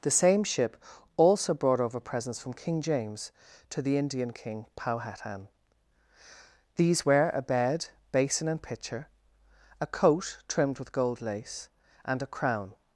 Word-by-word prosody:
The 145 - -1
same 185 +7 +7
ship 200 - 0 0.4
also 180 +2 +6
brought 135 -4 +3
over 120 0 -1
presents 120 -1 -6
from 125 - -9
King 165 +5 -3
James 115 -9 -3 0.4
to - - -4
the 140 0 +1
Indian 130 -4 -2
King 110 -1 -10
Powhatan. 110 -4 -6 1.3
These 170 0 +4
were 145 +3 +6
a 135 - -2
bed, 130 +5 0 0.2
basin 135 +4 +2
and 160 0 -2
pitcher, 115 -2 -9 0.7
a - - -2
coat 160 +6 +2
trimmed 140 -5 +1
with 135 - -11
gold 125 -2 -1
lace, 105 -2 -7 0.3
and 130 0 -2
a 140 - -5
crown. 115 -8 -2
130 Hz, 145 wpm, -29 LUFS, 120-155 Hz, 1.3 s, same